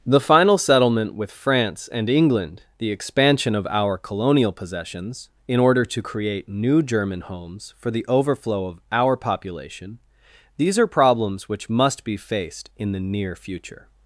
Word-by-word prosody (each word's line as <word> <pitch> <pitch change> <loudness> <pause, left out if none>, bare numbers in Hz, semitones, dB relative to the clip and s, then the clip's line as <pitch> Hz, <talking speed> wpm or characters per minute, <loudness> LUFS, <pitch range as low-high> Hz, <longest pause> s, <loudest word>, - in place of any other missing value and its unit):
The 140 +3 +5
final 165 +8 +6
settlement 120 - +3
with 105 -2 -7
France 125 -7 -1
and 115 -1 -3
England, 125 - +1
the 110 -2 -4
expansion 135 +4 +2
of 105 -2 -3
our 100 -2 -1
colonial 110 +3 +1
possessions, 90 +5 -10 0.2
in 125 -1 +1
order 125 -1 +4
to 115 - -5
create 105 -3 -6
new 120 +11 +1
German 100 - -3
homes 90 +2 -14
for 120 - -5
the 115 -1 -4
overflow 125 -7 0
of 85 -2 -13
our 125 +3 +2
population 95 +3 -8 0.6
these 190 +10 +1
are 230 - +5
problems 115 - +2
which 105 +1 -8
must 130 +4 +1
be 110 -3 -5
faced - - -7
in 105 -2 -5
the 95 - -5
near 95 -1 -5
future." 90 -2 -14
110 Hz, 160 wpm, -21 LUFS, 100-130 Hz, 0.6 s, final